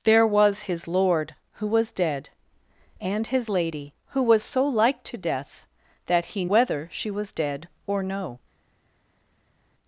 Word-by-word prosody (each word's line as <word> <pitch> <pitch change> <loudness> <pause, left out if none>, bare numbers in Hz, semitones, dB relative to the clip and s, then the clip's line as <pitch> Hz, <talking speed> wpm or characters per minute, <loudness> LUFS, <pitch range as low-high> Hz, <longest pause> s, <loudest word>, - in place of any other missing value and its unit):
There 225 +1 +7
was 210 -1 +4
his 175 -4 -4
lord 170 -3 +1 0.2
who 210 - -4
was 225 +1 +2
dead 155 -7 -2 0.7
and 210 +4 -2
his 245 -3 -1
lady 165 -6 -2
who 270 -1 0
was 225 -2 +6
so 260 +1 +1
like 245 -1 +2
to - - -6
death - - -5 0.4
that 175 -1 +2
he 185 -1 -4
whether 200 - +3
she 215 - -4
was 205 0 -5
dead 150 +1 -3 0.2
or 200 -1 0
no. 190 -10 -5
200 Hz, 145 wpm, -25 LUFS, 170-220 Hz, 0.7 s, There